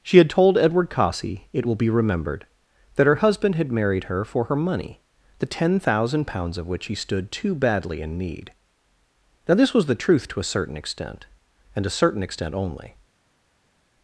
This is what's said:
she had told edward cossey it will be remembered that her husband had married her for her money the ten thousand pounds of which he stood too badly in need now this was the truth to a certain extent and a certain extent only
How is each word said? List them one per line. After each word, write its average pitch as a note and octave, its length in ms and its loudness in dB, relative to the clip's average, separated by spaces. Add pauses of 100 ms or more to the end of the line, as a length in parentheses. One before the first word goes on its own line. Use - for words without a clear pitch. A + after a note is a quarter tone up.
she - 140 6
had E3+ 120 10
told F#3+ 280 4
edward E3+ 320 2
cossey F#2+ 640 -2
it B2 120 -4
will A#2 120 0
be A2+ 140 2
remembered G2 580 0 (480)
that C#3 120 4
her C#3+ 100 4
husband G3+ 400 0
had D3 160 -2
married G2 320 0
her G2 200 -4
for A#2+ 200 -2
her C#3+ 100 -4
money D3 480 -6 (360)
the C3+ 80 -4
ten F3 320 0
thousand B2 460 0
pounds F2 320 -6
of E2 100 -8
which F2+ 200 -6
he G#2 80 -6
stood G2 360 -6
too G3 240 -4
badly G2 460 -2
in D#2 160 -6
need F2 360 -8 (920)
now E3 80 6
this B3+ 180 4
was G3 140 4
the B2+ 80 2
truth - 340 2
to - 120 -6
a - 100 -6
certain D2+ 260 -4
extent - 500 -10 (480)
and G2 100 -2
a G2+ 60 -2
certain - 320 0
extent F2 320 -6
only F#2+ 440 -6 (1040)